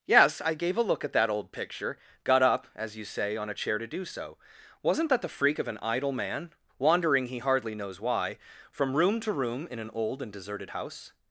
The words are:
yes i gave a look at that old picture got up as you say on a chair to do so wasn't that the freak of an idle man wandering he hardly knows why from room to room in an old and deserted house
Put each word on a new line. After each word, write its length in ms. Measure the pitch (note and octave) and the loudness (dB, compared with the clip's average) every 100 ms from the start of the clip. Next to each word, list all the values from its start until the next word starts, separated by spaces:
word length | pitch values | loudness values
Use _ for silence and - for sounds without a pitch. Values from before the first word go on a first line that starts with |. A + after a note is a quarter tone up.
yes 360 | - A#3 D3+ - | 6 6 6 4
i 120 | D#3+ | -4
gave 240 | D#3 E3+ F#3 | -2 -2 0
a 40 | |
look 240 | A3 - | 0 0
at 80 | C#3+ | 0
that 160 | B2 A2 | 2 2
old 220 | G#2+ F#2+ | 0 -4
picture 460 | - G2+ - G#2 C#3+ - _ | -10 -10 -6 -6 -8 -18 _
got 180 | - C3 | 2 6
up 260 | B2+ B2 - | 6 4 -2
as 220 | - A2 G#2+ | -10 -10 -8
you 80 | |
say 320 | G#2 - G#2 G#2+ | -8 -4 -2 -2
on 120 | G#2+ | -6
a 40 | |
chair 240 | G#2 A#2 G#2+ | -4 -2 -2
to 100 | A#2 | -4
do 160 | D#3+ | -8
so 340 | F#3 G#2 D#2 D#2 - - - - | -8 -8 -10 -12 -20 -20 -20 -2
wasn't 260 | D#3 G#3 E4 | 0 0 2
that 120 | C4 | 0
the 80 | - | 0
freak 300 | - C#3 D3+ | 2 2 2
of 100 | A#2+ | -4
an 100 | A2 | -4
idle 300 | A2 A#2+ C#3 | -2 0 -2
man 420 | C3 G2 A#2 E3 _ _ _ | -2 -4 -4 -8 _ _ _
wandering 500 | C#3 F3 E3+ C3+ B2+ | 2 4 4 2 0
he 120 | B2+ | -4
hardly 360 | C3+ C3 A#2 G#2+ | 2 2 0 -6
knows 240 | G2+ F2+ | -8 -2
why 380 | A2+ A2 F#2 G#2+ - - - | 0 2 -2 -6 -16 -20 -20
from 240 | - C3+ C#3 | -2 2 4
room 240 | F#3 A3+ | 4 2
to 120 | A3 | -2
room 360 | D#3 B2 B2 E3+ | 0 0 -2 -6
in 80 | A#2 | -6
an 100 | A2 | -6
old 300 | A2+ A2 C3+ | -2 -2 -2
and 100 | A#2 | -8
deserted 400 | G2 F#2 G2+ F#2+ | -8 -8 -8 -6
house 440 | F#2+ B2+ - - _ _ | -8 -8 -10 -18 _ _